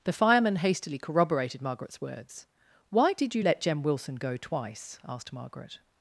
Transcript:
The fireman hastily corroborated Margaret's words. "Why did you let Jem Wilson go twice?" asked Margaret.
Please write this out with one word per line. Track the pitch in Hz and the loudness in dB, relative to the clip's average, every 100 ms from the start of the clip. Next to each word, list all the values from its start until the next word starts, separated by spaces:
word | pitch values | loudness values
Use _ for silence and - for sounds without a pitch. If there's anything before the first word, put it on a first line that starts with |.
The | - | -4
fireman | - 220 240 226 | 2 6 6 4
hastily | 190 190 175 - 139 | 2 2 0 -4 -8
corroborated | - 160 165 151 127 131 | 0 2 4 2 -2 -4
Margaret's | 135 127 135 - | -6 -6 -10 -10
words. | 135 123 113 - - _ _ _ _ | -10 -10 -14 -18 -20 _ _ _ _
"Why | 214 320 | 4 4
did | 392 269 | 2 0
you | 226 | 2
let | 190 - | 2 4
Jem | 180 151 | 2 0
Wilson | 147 139 - 127 | 0 0 -4 -6
go | 135 123 | -6 -6
twice?" | - 156 110 107 - - | -4 -6 -6 -12 -16 -16
asked | - 123 - | -12 -10 -10
Margaret. | 127 123 127 - - _ _ | -12 -12 -14 -16 -18 _ _